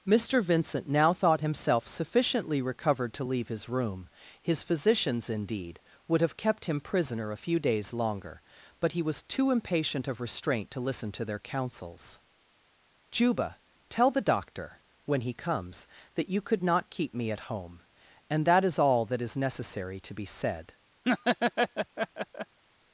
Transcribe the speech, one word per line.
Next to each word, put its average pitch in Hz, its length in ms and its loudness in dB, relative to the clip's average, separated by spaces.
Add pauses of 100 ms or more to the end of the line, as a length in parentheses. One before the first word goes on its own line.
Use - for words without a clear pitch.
Mister 226 380 4
Vincent 165 480 0
now 151 240 6
thought 160 280 4
himself 151 460 0
sufficiently 170 720 0
recovered 127 540 0
to - 100 -6
leave 127 280 -2
his 110 180 -6
room; 107 400 -2 (340)
his - 220 -2
physicians, 160 680 0
indeed, 101 520 -4 (260)
would 160 140 4
have 165 160 0
kept - 280 -2
him 147 140 0
prisoner 120 520 -2
a - 140 -8
few 165 160 0
days 117 360 0
longer, 101 480 -4 (360)
but 170 120 2
he 175 100 -2
was 156 220 -2
too 269 260 0
impatient 165 580 0
of 123 140 -4
restraint 117 480 -2
to 131 120 -6
listen 123 320 -4
to 117 120 -6
their 104 140 -6
counsels. - 840 -8 (880)
"Juba, 165 460 0 (320)
tell 247 220 4
the 247 100 0
doctor, 98 600 -2 (260)
when 143 140 2
he 120 120 -4
comes, 95 540 -6 (260)
that - 160 -4
you 196 140 -2
could 185 200 0
not 175 280 2
keep - 240 -4
me 117 160 -2
at - 200 -6
home; 87 300 -8 (480)
and 156 160 2
that 180 180 6
is 185 140 0
all 127 300 4
that 120 160 -2
is 120 120 -6
necessary 104 680 -4
to - 120 -12
be 101 140 -6
said." - 480 -6 (2250)